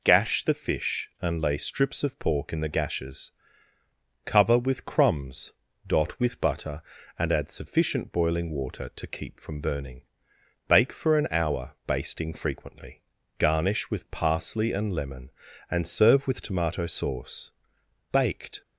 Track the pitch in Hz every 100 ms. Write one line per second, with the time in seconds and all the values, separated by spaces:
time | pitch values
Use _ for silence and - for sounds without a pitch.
0 | - 90 110 - - 147 - 76 - -
1 | - _ 87 85 76 73 - - 139 -
2 | 143 - - 73 - 78 78 80 73 -
3 | 67 69 - _ _ _ _ _ _ _
4 | _ _ - 110 101 123 123 131 - -
5 | 135 78 65 - - _ _ _ - 80
6 | 76 - 123 - 80 67 78 73 - -
7 | - - 85 80 71 - - - 170 127
8 | - 87 82 85 85 73 65 - 64 -
9 | - - 69 - - 76 78 71 67 62
10 | _ _ _ _ _ _ _ 87 127 -
11 | 160 156 147 82 80 69 64 _ - 69
12 | 73 - 80 - 76 67 - - 67 -
13 | _ _ _ _ 80 80 87 107 - 98
14 | - - 80 80 - 110 113 98 107 85
15 | 69 65 65 _ - - - 85 85 -
16 | 107 135 - 127 - 92 82 87 85 -
17 | 78 64 - - - _ _ _ _ _
18 | _ 135 123 - - - _